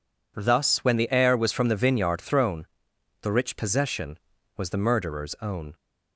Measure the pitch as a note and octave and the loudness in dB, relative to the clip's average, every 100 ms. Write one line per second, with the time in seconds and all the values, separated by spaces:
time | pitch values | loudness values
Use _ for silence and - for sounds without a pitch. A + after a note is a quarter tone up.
0 | _ _ _ - G#2 B2 C#3+ - B2+ A#2 | _ _ _ -4 2 2 2 0 2 2
1 | A#2 B2+ B2+ B2 A2+ - A#2+ G#2 B2+ B2+ | 2 4 4 4 0 0 0 2 2 2
2 | F2 E2+ - C#3+ A#2 D#2+ D#2 _ _ _ | 0 -2 0 2 2 -2 -10 _ _ _
3 | _ _ G#2+ A2 B2+ - G2+ B2 C#3+ - | _ _ -2 0 -2 -6 -2 -2 -2 -6
4 | D2+ D2 _ _ _ - F2+ G2 G#2+ A#2 | -8 -10 _ _ _ -8 -4 -2 0 0
5 | F2+ D2 D2 - G#2+ F#2 D2+ D2 _ _ | -2 -6 -8 -8 -6 -6 -8 -14 _ _
6 | _ | _